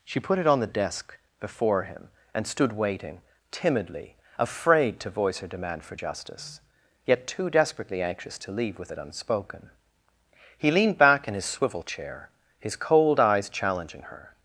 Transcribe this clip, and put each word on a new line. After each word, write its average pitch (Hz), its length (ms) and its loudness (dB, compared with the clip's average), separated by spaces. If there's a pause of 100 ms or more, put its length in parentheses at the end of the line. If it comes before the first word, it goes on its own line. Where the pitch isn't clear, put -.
She - 140 -4
put 190 200 0
it 165 80 2
on 143 120 6
the 110 80 0
desk - 500 -4 (220)
before 104 440 0
him 92 260 -14 (240)
and 110 140 -4
stood 127 260 0
waiting, 98 480 -4 (300)
timidly, 104 640 -4 (240)
afraid 143 640 2
to - 80 -8
voice 95 300 0
her 92 100 -10
demand 87 360 -8
for - 120 -14
justice, - 680 -10 (460)
yet 123 220 2
too 185 220 -4
desperately 139 520 0
anxious 87 380 -6
to - 120 -12
leave 104 260 -4
with 85 160 -10
it 78 60 -8
unspoken. 87 720 -6 (880)
He 151 140 4
leaned 196 260 4
back 143 300 6
in 104 60 -4
his 98 120 -4
swivel 98 380 -4
chair, - 460 -12 (300)
his - 160 -8
cold 156 440 4
eyes 104 300 4
challenging 90 600 -4
her. - 220 -18 (120)